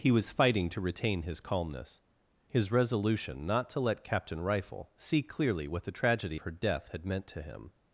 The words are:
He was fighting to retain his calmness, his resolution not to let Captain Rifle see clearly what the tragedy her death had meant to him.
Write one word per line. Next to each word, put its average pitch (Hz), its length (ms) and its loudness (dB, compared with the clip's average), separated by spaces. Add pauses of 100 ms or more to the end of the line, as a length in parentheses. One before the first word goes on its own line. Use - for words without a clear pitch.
He 139 80 4
was 117 220 4
fighting 110 380 4
to 98 120 -4
retain 92 400 0
his 80 180 -6
calmness, 78 600 -4 (460)
his 101 240 0
resolution 110 760 2
not 113 240 0
to - 100 -4
let 117 240 0
Captain 87 380 -2
Rifle 95 540 -2
see - 260 0
clearly 104 460 0
what 85 160 -4
the 98 80 -6
tragedy 101 480 0
her 85 120 -8
death 82 380 -2
had 82 140 -8
meant 95 220 -2
to - 160 -10
him. 55 300 -14 (220)